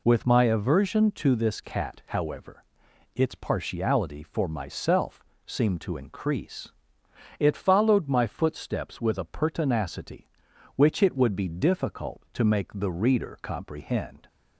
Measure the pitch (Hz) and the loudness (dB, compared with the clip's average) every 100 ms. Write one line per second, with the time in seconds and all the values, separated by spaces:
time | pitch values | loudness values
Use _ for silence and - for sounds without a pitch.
0 | 120 120 123 123 123 110 104 170 202 214 | 4 2 4 4 4 2 2 0 2 2
1 | 214 - 135 120 113 - - 104 71 - | 2 2 0 2 0 -2 -8 -6 -6 -10
2 | - 101 80 67 - - _ _ _ _ | -6 -4 -4 -8 -12 -20 _ _ _ _
3 | _ - 127 - - 104 - 87 95 131 | _ -4 -4 -4 -4 -4 -2 -4 0 0
4 | 82 73 78 - 87 76 69 - - 180 | -2 -8 -8 -4 -4 -4 -8 -6 0 0
5 | - - _ _ - - 110 90 - 78 | 0 -10 _ _ -14 -2 0 0 -4 -8
6 | 67 - 147 127 65 - - _ _ _ | -8 -6 -4 -4 -6 -16 -18 _ _ _
7 | _ - - - 147 - - 190 220 208 | _ -20 -20 0 0 2 2 4 4 2
8 | 143 131 120 - 160 - - 92 73 - | 2 0 0 0 -2 -2 -6 -6 -6 -2
9 | 113 90 85 - 160 - 147 117 92 - | -2 -2 -6 -4 -2 0 0 0 -2 -6
10 | - - _ _ _ _ - - 151 - | -12 -16 _ _ _ _ -12 2 2 4
11 | 190 131 120 95 95 85 127 - 117 - | 0 4 2 2 -2 0 0 0 -4 -6
12 | 69 - _ - 110 107 92 101 95 85 | -10 -10 _ 0 2 2 -2 -4 -2 0
13 | 113 127 71 - - 82 - 76 - 120 | 2 2 -2 -10 -8 -8 -6 -12 -4 -4
14 | 76 - _ _ _ | -4 -14 _ _ _